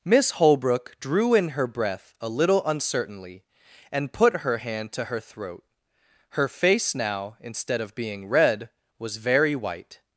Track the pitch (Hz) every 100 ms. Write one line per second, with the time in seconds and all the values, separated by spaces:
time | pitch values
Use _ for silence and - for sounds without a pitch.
0 | 170 247 - - 156 139 123 123 - _
1 | 135 175 233 226 170 135 123 117 107 95
2 | _ _ 113 117 170 196 160 156 - 131
3 | 107 101 92 92 _ _ _ - _ 139
4 | 139 - 233 180 - 117 120 110 110 -
5 | 117 117 - - 95 87 _ _ _ _
6 | _ _ _ - 139 - 180 214 - 135
7 | 110 98 101 113 117 113 - 120 107 -
8 | 113 101 98 135 147 107 113 _ _ _
9 | 113 104 113 131 151 143 104 87 - -
10 | _